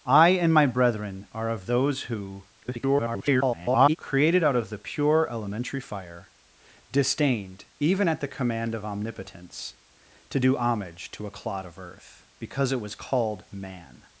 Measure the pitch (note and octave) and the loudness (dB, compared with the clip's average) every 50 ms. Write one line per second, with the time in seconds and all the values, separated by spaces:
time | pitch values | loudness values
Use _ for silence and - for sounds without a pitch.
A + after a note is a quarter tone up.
0 | _ C3 C3 D3+ E3 F3+ F#3 F3+ F3 E3 D#3+ D#3 D3 C3+ G#2+ B2 B2+ B2 A2 G#2 | _ 6 8 8 8 8 6 4 4 4 6 6 6 4 4 4 4 4 2 0
1 | G#2 G2+ G2 G2 G2 - - A2+ A2+ A2+ A2+ G#2+ F2+ G2+ B2 B2 C3+ D3 C3+ - | -4 -6 -6 -8 -12 -10 -8 -4 -2 -2 -4 -4 -2 0 2 2 2 2 0 -4
2 | - - A#2+ G#2 G2+ F#2+ G2 G2 - _ _ _ _ - B2+ A#2+ - C3+ C#3 C#3+ | -4 -4 -4 -4 -4 -8 -10 -12 -14 _ _ _ _ -8 -6 -2 0 0 2 2
3 | C#3+ A#2 A#2 G2+ - - C3+ B2+ C3+ C3 A#2 - - B2 B2+ A#2 C3+ C#3+ D3+ - | 0 -2 -4 -2 0 2 2 2 2 0 -2 -2 -2 0 4 6 6 4 4 0
4 | - - - C3+ D3 D#3+ E3+ F3+ E3 D3 B2+ B2 A2 G2 G#2+ G2 - - - - | -4 -2 2 2 4 4 4 4 2 2 2 2 0 -2 -8 -10 -10 -8 -4 0
5 | D3 D3 D#3 D#3+ D#3+ - A#2+ A2+ G#2+ G2 G2+ A2 B2 - - C3+ - - G#2+ G2 | 2 2 4 2 2 0 -4 -6 -6 -6 -6 -6 -6 -6 -6 -8 -8 -8 -10 -10
6 | F#2 F2 E2+ F2 F#2 _ _ _ _ _ _ _ - - - - _ _ - C#3 | -10 -12 -16 -16 -18 _ _ _ _ _ _ _ -20 -20 -20 -20 _ _ 0 0
7 | C3 - - - D3+ C#3 B2 G#2+ G2 F#2+ F#2 - - _ _ _ D3 D#3+ F#3+ F#3 | 0 0 0 0 2 2 2 0 -2 -8 -12 -18 -20 _ _ _ 0 2 2 2
8 | G3+ E3+ D#3 - - C3+ - - B2+ A#2+ A#2 A2+ A#2 A#2 A2 A2 G2+ G#2+ G#2 G#2 | 2 0 0 -2 -4 -8 -4 -2 -2 0 0 -2 -2 -2 -4 -4 -4 -4 -4 -4
9 | G#2 A2+ A2 - G2 - - F#2 F2+ F2 - - - - - _ _ _ _ _ | -4 -6 -6 -8 -12 -12 -14 -18 -18 -16 -14 -14 -14 -14 -16 _ _ _ _ _
10 | _ - - - _ _ - C3 B2 C3 B2+ - A#2+ A#2+ A#2 A2 G2 F2 E2+ - | _ -20 -20 -20 _ _ -2 2 2 2 2 2 2 0 0 0 -4 -8 -10 -14
11 | - - - - G#2+ G#2 - - - A2 G2+ F#2+ F2+ F2 E2 F#2+ F#2 F2 F#2 G2+ | -14 -14 -10 -10 -10 -10 -10 -8 -8 -6 -6 -6 -8 -10 -12 -14 -14 -14 -16 -18
12 | - - - - - _ _ _ A2 G2 - C3+ C3+ A#2+ C3 B2 G#2+ G#2 - - | -20 -20 -20 -20 -20 _ _ _ -12 -8 -2 -2 0 0 0 -2 -4 -6 -10 -12
13 | - - - B2+ A#2 G#2+ G#2+ F#2 - _ G#2 G2 G2 F#2+ F#2 F2 E2 C2+ B1+ - | -6 -2 0 0 0 0 -4 -8 -12 _ -10 -10 -10 -10 -12 -14 -18 -20 -20 -20
14 | - _ _ _ | -20 _ _ _